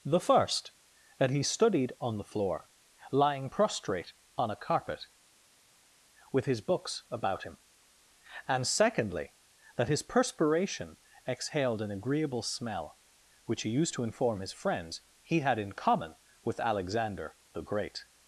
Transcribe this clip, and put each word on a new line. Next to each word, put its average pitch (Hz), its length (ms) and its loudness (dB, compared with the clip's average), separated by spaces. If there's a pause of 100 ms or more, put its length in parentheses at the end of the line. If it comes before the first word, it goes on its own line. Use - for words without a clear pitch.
The 147 160 2
first, - 520 4 (480)
that 131 100 4
he 139 140 2
studied 156 580 4
on 117 160 -2
the 101 60 -6
floor, 95 480 -2 (400)
lying 139 400 2
prostrate - 640 -2 (220)
on 120 140 0
a 101 60 -2
carpet, - 500 -2 (1300)
with 135 100 2
his 123 160 0
books - 500 -4
about 95 340 -2
him; 82 180 -12 (880)
and, 131 200 0
secondly, 107 680 0 (400)
that 123 140 2
his 147 120 2
perspiration 165 960 0 (300)
exhaled 123 560 -2
an 104 80 -4
agreeable 131 500 0
smell, 101 560 -6 (480)
which 113 160 -2
he 110 80 -2
used 147 240 2
to 127 100 -2
inform 113 380 0
his 95 120 -8
friends 98 500 -4 (180)
he 165 200 2
had 131 180 2
in 101 140 -4
common 185 420 0 (280)
with - 160 -2
Alexander 104 800 -2 (160)
the 85 80 -6
Great! 92 460 -4 (220)